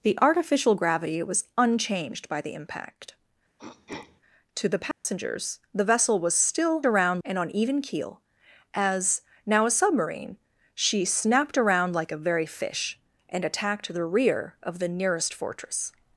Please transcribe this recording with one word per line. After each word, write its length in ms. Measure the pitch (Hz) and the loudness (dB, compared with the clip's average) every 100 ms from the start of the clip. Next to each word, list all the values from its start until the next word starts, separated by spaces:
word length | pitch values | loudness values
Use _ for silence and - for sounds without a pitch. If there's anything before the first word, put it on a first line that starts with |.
The 140 | 220 - | 2 4
artificial 540 | 277 339 330 277 247 | 4 4 2 2 4
gravity 460 | 202 170 165 160 160 | 2 2 0 -2 -4
was 240 | - - - - | -2 -2 -2 2
unchanged 680 | 240 233 - 190 139 - - | 4 4 0 -2 -4 -10 -8
by 140 | 151 | -6
the 140 | 151 | -6
impact; 580 | 156 151 - - _ - _ _ _ _ _ - - - - - _ _ _ _ - | -10 -10 -10 -12 _ -20 _ _ _ _ _ -20 -20 -14 -14 -14 _ _ _ _ -4
to 120 | 190 | -2
the 100 | 175 | -2
passengers 800 | - - - 185 62 - - - _ | -4 -8 -6 -6 -6 -6 -8 -10 _
the 120 | 196 202 | -2 2
vessel 340 | 233 - 202 | 2 4 2
was 160 | 170 - | 2 2
still 460 | - - 330 320 | 0 0 0 2
around 360 | 277 208 180 180 | 2 4 2 0
and 120 | 180 190 | -2 -4
on 140 | 170 | -2
even 300 | 202 226 285 | 0 0 0
keel 400 | 277 165 - - _ _ _ - _ | -2 -6 -6 -10 _ _ _ -20 _
as, 500 | - 196 190 185 - _ _ | -2 0 0 0 -2 _ _
now 220 | - 214 226 | 2 4 4
a 40 | |
submarine, 680 | - 403 285 160 165 - 196 _ _ _ | 4 4 2 0 -6 -10 -14 _ _ _
she 300 | - - 208 | -4 0 2
snapped 520 | 180 - 214 247 285 285 | 0 0 4 2 2 2
around 360 | 220 180 180 | 4 4 2
like 200 | 170 160 | 0 -2
a 100 | 156 | -2
very 240 | 165 170 156 | 0 0 -2
fish 540 | - - - - - _ _ _ | -4 -6 -4 -6 -10 _ _ _
and 140 | 180 | -4
attacked 500 | 180 - 202 208 - | -2 -2 -4 -4 -6
the 120 | 170 | -4
rear 500 | 165 202 254 104 - _ | 0 4 4 2 -4 _
of 160 | - 175 | -10 -4
the 80 | 180 | -4
nearest 480 | 180 190 170 - | 0 0 0 -2
fortress. 560 | - - - - - - _ _ | -4 -8 -8 -8 -8 -8 _ _